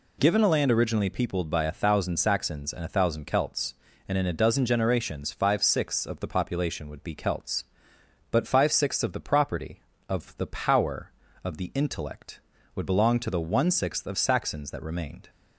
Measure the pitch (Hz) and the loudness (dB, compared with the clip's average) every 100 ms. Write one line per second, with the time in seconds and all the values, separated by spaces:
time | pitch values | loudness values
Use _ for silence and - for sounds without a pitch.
0 | _ - 151 208 214 156 139 113 117 110 | _ 2 2 4 4 4 4 4 2 0
1 | 98 - 120 95 80 82 78 - 104 104 | -2 -2 -2 -2 0 0 0 0 2 2
2 | 90 85 110 101 - 73 73 - 82 101 | 2 0 2 0 -2 -6 -8 -8 -4 0
3 | 90 78 73 101 71 - - - _ _ | 0 0 -2 -2 -2 -6 -8 -10 _ _
4 | - 95 92 82 110 123 120 120 113 123 | -4 -2 0 2 2 2 0 2 2 0
5 | - 73 71 - 101 104 - 131 - - | -2 -6 -8 0 0 2 2 0 -2 -4
6 | - 85 92 92 90 87 87 - 73 73 | -4 -6 -2 -2 0 0 -2 -4 -10 -10
7 | - 78 104 85 - - - _ _ _ | -10 -4 -2 -4 -4 -6 -8 _ _ _
8 | _ _ _ - 117 131 151 - 139 - | _ _ _ 0 4 2 4 2 0 0
9 | 107 85 - 143 147 85 - - _ _ | -2 -4 0 2 2 -2 -6 -14 _ _
10 | - 95 - - 92 - - 135 80 69 | -4 -4 -4 -6 -4 -2 2 2 2 -4
11 | - _ _ _ 95 78 90 135 147 - | -12 _ _ _ -6 -4 -4 -2 -2 -2
12 | 73 - - - _ _ _ - 87 95 | -6 -8 -16 -20 _ _ _ -6 0 4
13 | 113 120 113 87 82 107 170 - 87 - | 4 2 0 -2 0 2 2 2 0 -4
14 | - 98 - 127 - 76 71 71 78 87 | -6 -2 2 2 0 -8 -8 -8 -4 -4
15 | 76 - - _ _ | -4 -10 -18 _ _